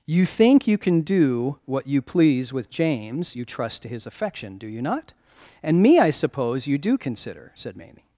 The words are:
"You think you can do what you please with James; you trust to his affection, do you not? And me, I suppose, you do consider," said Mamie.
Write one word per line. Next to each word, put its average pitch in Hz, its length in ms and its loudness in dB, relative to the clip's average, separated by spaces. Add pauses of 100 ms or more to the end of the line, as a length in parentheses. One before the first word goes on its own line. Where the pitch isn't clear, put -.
"You 175 200 2
think 247 420 4
you 208 100 2
can 170 240 2
do 143 640 0
what 131 220 -4
you 139 140 0
please 131 500 2
with 131 180 -8
James; 139 680 -4
you 120 100 -8
trust - 380 -8
to 117 60 -14
his 117 180 -10
affection, 110 500 -10
do 107 100 -14
you 110 140 -10
not? 190 320 -6 (500)
And 165 200 4
me, 311 160 8
I 170 120 4
suppose, 131 560 -4
you 143 120 -2
do 214 180 0
consider," 101 580 -10
said 98 220 -12
Mamie. - 280 -20 (140)